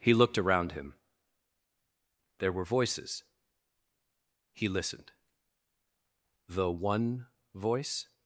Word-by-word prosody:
He 120 Hz, -1 st, +7 dB
looked 120 Hz, -2 st, +6 dB
around 90 Hz, -3 st, +3 dB
him. 70 Hz, 0 st, -11 dB, 1.4 s
There 95 Hz, -, +2 dB
were 90 Hz, 0 st, -3 dB
voices. 120 Hz, 0 st, 0 dB, 1.3 s
He 110 Hz, -, -1 dB
listened. 95 Hz, -3 st, -3 dB, 1.4 s
The 90 Hz, 0 st, 0 dB
one 110 Hz, +7 st, -1 dB, 0.3 s
voice? 115 Hz, +8 st, -2 dB
100 Hz, 85 wpm, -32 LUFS, 90-120 Hz, 1.4 s, He